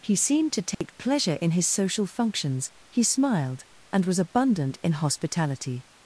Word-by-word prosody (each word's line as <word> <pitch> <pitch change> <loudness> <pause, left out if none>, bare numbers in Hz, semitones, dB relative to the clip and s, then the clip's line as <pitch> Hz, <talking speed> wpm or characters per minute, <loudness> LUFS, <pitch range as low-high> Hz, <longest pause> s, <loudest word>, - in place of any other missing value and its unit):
He 210 - +1
seemed 300 - +3
to 215 - 0
take 180 +4 -6
pleasure 255 - +1
in 170 +3 0
his 175 +1 +3
social 200 0 +1
functions, 170 - -2 0.2
he 240 - +2
smiled, 200 - +1 0.3
and 195 -1 +3
was 185 0 0
abundant 190 - +1
in 170 - +2
hospitality. 145 -4 -2
180 Hz, 160 wpm, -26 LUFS, 150-225 Hz, 0.3 s, seemed